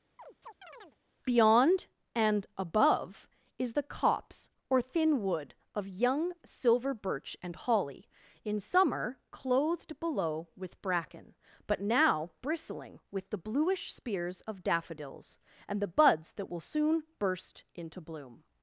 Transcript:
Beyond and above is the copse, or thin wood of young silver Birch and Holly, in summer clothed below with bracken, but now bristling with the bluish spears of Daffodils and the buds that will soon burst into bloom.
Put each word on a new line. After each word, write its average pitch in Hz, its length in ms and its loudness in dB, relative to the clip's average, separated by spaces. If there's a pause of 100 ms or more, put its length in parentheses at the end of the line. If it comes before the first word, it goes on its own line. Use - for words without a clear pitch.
(1200)
Beyond 240 600 6 (300)
and 214 320 2 (100)
above 190 720 0 (300)
is 240 160 -4
the - 100 0
copse, - 640 -2 (220)
or 262 100 4
thin 311 420 0
wood 170 320 -2 (200)
of 196 120 -2
young 262 460 0 (140)
silver 247 480 2
Birch 175 480 -6
and 175 140 -8
Holly, 185 520 -2 (340)
in 208 160 -4
summer 233 600 2 (120)
clothed 285 680 -2
below 180 560 -2
with 175 240 -12
bracken, 170 540 -4 (320)
but 202 160 0
now 208 480 2 (100)
bristling 160 600 -6 (100)
with 196 180 -6
the 202 80 -2
bluish 294 560 -2
spears 180 500 -4
of 196 200 -8
Daffodils 151 760 -4 (300)
and 202 140 -2
the 202 40 0
buds 175 460 4
that - 160 -6
will 170 120 -4
soon 302 420 0 (160)
burst - 460 -4 (100)
into 165 260 -10
bloom. 151 440 -12 (180)